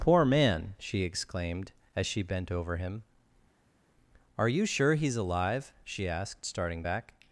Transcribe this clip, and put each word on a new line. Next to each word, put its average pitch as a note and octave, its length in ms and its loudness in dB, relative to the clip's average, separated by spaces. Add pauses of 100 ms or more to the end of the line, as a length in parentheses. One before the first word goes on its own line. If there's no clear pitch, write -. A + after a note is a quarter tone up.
'Poor E3 240 6
man!' A2+ 540 4
she - 240 -2
exclaimed F2 680 -6 (220)
as F#2+ 120 0
she - 160 -2
bent F2+ 280 -4
over F2 260 -2
him. F#2 260 -6 (1300)
'Are A2 100 4
you E3+ 160 2
sure D#3 300 2
he's D3 220 0
alive?' F#2+ 580 0 (100)
she - 240 -6
asked, F2 380 -6
starting E2+ 380 -4
back. F2+ 320 -4 (180)